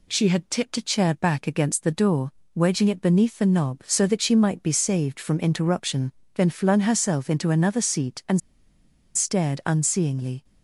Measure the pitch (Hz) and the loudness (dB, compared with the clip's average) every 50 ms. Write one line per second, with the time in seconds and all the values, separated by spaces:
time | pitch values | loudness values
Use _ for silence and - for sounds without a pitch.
0 | _ _ - - 233 185 180 185 - _ - 240 240 _ - 240 - - - 220 | _ _ -4 0 2 2 2 0 -2 _ -6 -6 -6 _ -6 -8 -6 -4 -2 0
1 | 190 170 156 _ - 180 151 139 - 160 147 - 147 147 - - - 175 160 - | 0 0 0 _ 0 -2 -2 -2 -4 -4 -2 0 -2 0 -2 -2 -2 -4 0 2
2 | 208 202 170 139 131 143 _ - - _ _ 170 170 180 190 - 214 202 202 190 | 2 2 2 0 -2 -4 _ -16 -20 _ _ 0 0 0 2 2 0 0 0 0
3 | - 180 175 190 226 233 - - 208 196 185 180 151 131 127 - - - - - | 2 2 4 4 4 2 0 0 0 2 2 2 0 -2 -4 -8 -8 -6 0 0
4 | 196 190 220 202 - - 233 220 214 196 - - - 160 147 - - - 196 175 | 2 0 0 -2 0 2 4 4 4 2 0 -2 -4 -2 -2 -2 -2 0 0 0
5 | 147 135 135 - - - 151 165 175 165 156 - 165 165 180 - - - - 135 | 0 -2 -4 -6 -2 -2 -2 0 2 0 0 0 0 0 0 -2 -4 -4 -4 -2
6 | 131 131 _ - - _ _ - 185 175 - - 196 190 196 208 196 220 233 - | -4 -4 _ -12 -20 _ _ 0 0 0 0 0 0 2 2 4 2 2 0 0
7 | - 214 165 139 131 - 156 147 - 165 160 160 170 196 202 247 - - - 165 | 0 -2 -2 -2 -2 -2 -4 -2 0 0 2 2 2 2 0 -2 -4 -2 -2 -4
8 | 135 127 - - _ - 190 175 _ _ _ _ _ _ _ _ _ _ _ _ | -4 -6 -8 -10 _ -2 -2 -2 _ _ _ _ _ _ _ _ _ _ _ _
9 | _ _ _ - - - - 190 165 143 139 139 _ - 160 156 147 - - 196 | _ _ _ -6 -4 -2 -2 -2 0 -2 -4 -4 _ -2 0 0 0 0 0 0
10 | 170 143 135 131 127 127 127 131 _ _ _ _ | -2 -2 -2 -4 -6 -6 -8 -10 _ _ _ _